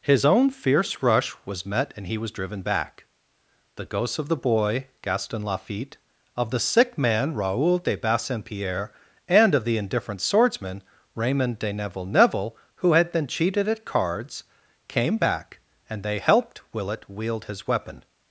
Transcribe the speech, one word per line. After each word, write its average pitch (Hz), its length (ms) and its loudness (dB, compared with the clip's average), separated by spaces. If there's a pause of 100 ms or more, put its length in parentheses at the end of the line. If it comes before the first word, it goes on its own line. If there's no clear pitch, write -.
His 131 220 4
own 226 240 6
fierce - 540 0
rush 123 320 2 (100)
was 98 200 -8
met 107 300 -2
and 98 120 -10
he 110 100 -4
was 107 140 -4
driven 95 320 -6
back. 92 420 -4 (720)
The 98 100 -8
ghosts 104 320 -4
of 147 120 -6
the 160 80 0
boy, 113 500 0 (160)
Gaston 98 400 -4
Lafitte, 104 540 -6 (380)
of 120 140 -2
the 117 100 -2
sick - 380 2
man 127 380 0
Raoul 113 420 0
de 147 180 -2
Bassempierre, 104 960 -4 (360)
and 196 260 6
of 123 100 2
the 113 140 0
indifferent 104 440 -4
swordsman, 101 600 0 (320)
Raymond 123 460 0
de 104 120 -2
Neville 101 360 -4
Neville 113 480 2 (220)
who 180 160 2
had 170 180 4
been 156 160 -2
cheated 190 400 -2
at 220 180 -6
cards, 98 580 -2 (440)
came 135 280 0
back, 98 440 -2 (280)
and 104 140 -6
they 104 160 -2
helped 214 440 2 (120)
Willet 104 340 -4
wield 110 380 -4
his 101 220 -8
weapon. 76 360 -2 (260)